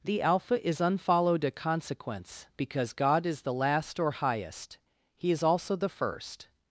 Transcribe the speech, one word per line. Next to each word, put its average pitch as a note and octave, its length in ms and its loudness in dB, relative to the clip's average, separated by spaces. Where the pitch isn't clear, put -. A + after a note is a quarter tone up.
The G#3 200 -2
Alpha F#3 420 2
is E3 160 0
unfollowed F3 600 4
a C#3 80 0
consequence; - 960 -6
because C3 340 -2
God D#3 360 2
is D#3 160 -4
the C3 100 -2
last C#3+ 460 0
or D3+ 140 2
highest, A2+ 680 -4
he F3 140 -2
is E3 140 2
also E3+ 320 2
the F#3+ 180 -4
first. - 540 -6